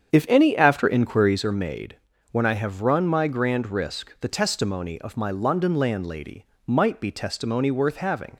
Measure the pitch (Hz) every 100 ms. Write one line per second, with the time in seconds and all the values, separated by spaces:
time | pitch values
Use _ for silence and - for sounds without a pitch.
0 | _ 156 - 254 311 - 147 139 - 123
1 | 117 113 101 98 107 101 87 60 52 -
2 | _ _ _ 117 117 107 110 95 113 151
3 | 180 160 156 127 123 123 113 101 78 -
4 | - - - - 208 - 104 92 87 82
5 | - - 104 95 117 175 180 160 127 104
6 | 87 78 73 - _ _ - 127 220 -
7 | 104 - 101 - 117 120 135 131 143 -
8 | 190 143 -